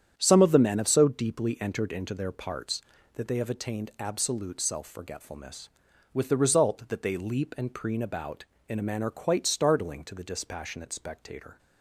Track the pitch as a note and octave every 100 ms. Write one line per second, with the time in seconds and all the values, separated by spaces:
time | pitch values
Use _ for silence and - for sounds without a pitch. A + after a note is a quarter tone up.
0 | _ _ - F#3+ F#3 D#3 A2+ G#2 A2 -
1 | D3 B2+ A2+ - A#2 - G#2 G2 A2 F2+
2 | F#2 G2 F#2+ - - D2+ - - _ _
3 | _ - A2+ B2 A#2 B2 - G#2+ G#2+ -
4 | G#2 G#2 - A#2+ F#2+ F2+ - D#2 D2 -
5 | E2+ C#2+ - D2 C2+ - - _ _ _
6 | _ C3 C3 C3+ C3+ E3 B2 - A2+ A2
7 | G2 F#2 G2+ A#2+ D3 - B2 - A2+ A2+
8 | A2+ E2+ D2+ - - _ _ A2 G#2 G#2+
9 | A2 - - F3+ - - D3 D#3 E2+ D2
10 | D#2 F#2 F2 F2+ - F2 D#2 E2+ E2 -
11 | D#2+ D#2+ - - - - _ _